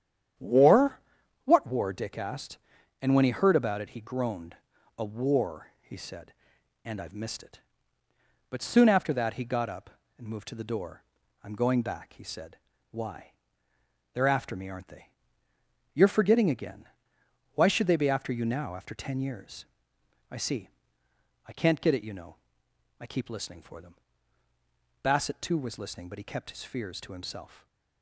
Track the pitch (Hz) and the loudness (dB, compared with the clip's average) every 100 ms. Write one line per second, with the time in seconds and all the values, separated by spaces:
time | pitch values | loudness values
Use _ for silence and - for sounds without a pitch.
0 | _ _ _ _ - 123 143 220 277 - | _ _ _ _ 2 8 10 8 6 -2
1 | _ _ _ _ - 302 123 123 98 98 | _ _ _ _ 4 4 4 -2 -2 -4
2 | 107 - 101 131 - - _ _ _ _ | -8 -6 -6 -8 -12 -18 _ _ _ _
3 | 135 135 131 113 196 160 117 104 101 113 | 2 4 4 4 4 4 2 -4 -8 -12
4 | 110 127 120 92 85 - _ _ _ - | -8 -4 -4 -6 -12 -18 _ _ _ -10
5 | 107 107 135 139 92 78 - _ _ 90 | -8 -4 2 2 2 -6 -18 _ _ -14
6 | - 87 82 _ _ _ _ _ 117 104 | -12 -14 -16 _ _ _ _ _ -10 -8
7 | 90 101 110 - - - _ _ _ _ | -8 -10 -10 -10 -14 -20 _ _ _ _
8 | _ _ _ _ _ 127 - 233 233 196 | _ _ _ _ _ -8 2 6 8 6
9 | - 123 117 117 120 120 113 92 - _ | 2 -2 -2 -4 -4 -2 -4 -8 -14 _
10 | _ _ 113 110 - 113 110 113 85 80 | _ _ -10 -10 -10 -12 -6 -6 -6 -14
11 | _ _ _ _ 104 104 123 127 113 82 | _ _ _ _ -12 0 2 2 0 -6
12 | - - - - 82 - _ _ _ 110 | -10 -16 -14 -12 -14 -18 _ _ _ -8
13 | 110 85 - _ _ _ _ _ _ _ | -8 -8 -18 _ _ _ _ _ _ _
14 | _ 123 135 135 - 95 95 92 - 78 | _ 0 2 2 -2 -8 -8 -10 -12 -20
15 | - _ _ _ _ _ _ _ _ 139 | -20 _ _ _ _ _ _ _ _ 4
16 | 196 - 185 233 202 120 - - - _ | 4 6 4 4 4 0 -6 -12 -20 _
17 | _ _ _ _ _ - 180 - 185 165 | _ _ _ _ _ 2 2 4 2 2
18 | 143 135 - 120 117 131 120 90 - - | 2 0 -2 -2 -2 -2 -4 -10 -12 -12
19 | - 131 135 113 - - - _ _ _ | -6 -4 -4 -8 -14 -18 -20 _ _ _
20 | _ _ _ 123 - 131 95 _ _ _ | _ _ _ -8 -4 -4 -6 _ _ _
21 | _ _ _ _ - - 165 156 165 131 | _ _ _ _ -20 2 2 4 2 0
22 | 107 98 82 - _ _ _ _ _ _ | -4 -12 -14 -20 _ _ _ _ _ _
23 | 123 - 117 110 - 87 - 85 87 - | -8 -8 -8 -10 -10 -14 -16 -18 -18 -20
24 | _ _ _ _ _ _ _ _ _ _ | _ _ _ _ _ _ _ _ _ _
25 | 131 143 - - - 165 127 - 101 - | 0 2 0 -6 -2 -2 -2 -8 -10 -10
26 | 87 101 - - - - - 127 101 87 | -12 -12 -8 -8 -8 -16 -10 -8 -8 -10
27 | - 92 - 92 80 - _ _ _ _ | -12 -12 -10 -12 -14 -20 _ _ _ _